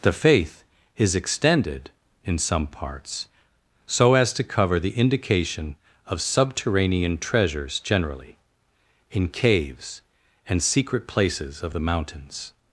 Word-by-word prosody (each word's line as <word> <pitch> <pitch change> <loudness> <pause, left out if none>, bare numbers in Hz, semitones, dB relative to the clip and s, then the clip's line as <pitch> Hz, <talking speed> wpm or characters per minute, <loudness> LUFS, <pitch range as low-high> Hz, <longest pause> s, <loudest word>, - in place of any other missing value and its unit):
The - - +4
faith - - +3 0.3
is 100 -3 +2
extended, 95 - +1 0.3
in 85 -3 -3
some 80 0 0
parts, 75 - -9 0.6
so 125 +1 +5
as 125 -1 +4
to 135 - -2
cover 95 -6 +1
the 95 +6 -5
indication 90 - 0 0.3
of - - -4
subterranean 95 -10 +1
treasures 75 - -1
generally, 75 -12 -3 0.7
in 90 - -1
caves 90 - 0 0.5
and 90 -3 -1
secret 125 - +1
places 80 -8 -2
of 85 -2 -7
the 85 - -5
mountains. 75 -3 -6
90 Hz, 120 wpm, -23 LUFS, 80-115 Hz, 0.7 s, so